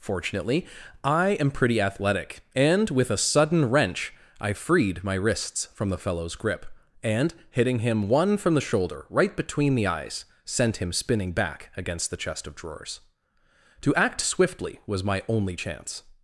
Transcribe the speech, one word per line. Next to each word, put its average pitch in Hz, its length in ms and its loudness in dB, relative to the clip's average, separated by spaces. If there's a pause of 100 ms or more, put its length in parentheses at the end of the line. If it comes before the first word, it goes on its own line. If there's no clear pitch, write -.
Fortunately 101 640 -2 (380)
I 180 360 2
am 143 120 2
pretty 120 280 4
athletic, 98 600 0 (160)
and 170 340 4
with 127 220 2
a 101 80 0
sudden 151 500 4
wrench 117 420 0 (280)
I 104 140 -2
freed 98 500 2
my 98 100 -2
wrists 95 520 -2 (100)
from 104 140 -2
the 90 100 -2
fellow's 85 340 -4
grip, 101 320 -4 (380)
and, 120 320 0 (160)
hitting 123 280 2
him 107 300 0
one 180 280 4
from 175 180 2
the 139 120 0
shoulder 87 440 -2
right 156 260 2
between 143 380 0
the 110 100 2
eyes, 78 400 -4 (180)
sent 117 340 0
him 87 140 -4
spinning 95 420 -2
back 87 440 -4
against 87 320 -6
the 85 80 -6
chest - 300 -8
of 71 80 -14
drawers. - 460 -12 (800)
To 139 120 2
act 214 280 0
swiftly - 640 0
was 95 160 -2
my 98 260 0
only 101 260 0
chance. - 500 -10 (200)